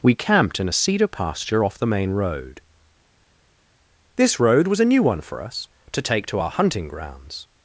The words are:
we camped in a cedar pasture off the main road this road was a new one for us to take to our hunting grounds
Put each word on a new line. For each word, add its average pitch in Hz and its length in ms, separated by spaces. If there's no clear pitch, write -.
we 123 120
camped 165 440
in 92 80
a 87 60
cedar 202 380
pasture 101 560
off 95 140
the 120 80
main 98 240
road 85 500
this 247 240
road 120 260
was 202 140
a 226 40
new 254 180
one 101 180
for - 200
us - 280
to 143 100
take 110 240
to 101 140
our 92 120
hunting 101 380
grounds 71 580